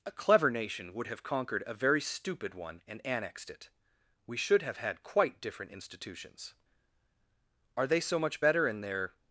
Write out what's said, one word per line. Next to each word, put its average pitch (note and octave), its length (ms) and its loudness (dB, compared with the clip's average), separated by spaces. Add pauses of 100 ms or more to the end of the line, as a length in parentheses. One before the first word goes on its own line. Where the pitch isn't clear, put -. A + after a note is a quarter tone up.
A G3+ 60 -8
clever G3 380 6
nation G#2+ 460 -4
would A#2 120 -4
have A2 140 -8
conquered B2 460 -2
a A#2 80 -6
very C3+ 260 4
stupid G#2+ 540 -6
one E2+ 320 -10
and G#2+ 180 -12
annexed A#2+ 460 -4
it. - 200 -16 (560)
We A#2+ 120 -8
should G3+ 240 4
have C3+ 160 -8
had G#2 260 -6
quite - 380 2
different G2+ 300 -8
institutions." - 800 -14 (1200)
"Are C3 120 2
they E3 120 4
so E3+ 180 0
much D#3 240 0
better D#3 280 4
in G#2+ 140 -2
their F#2+ 320 -4 (180)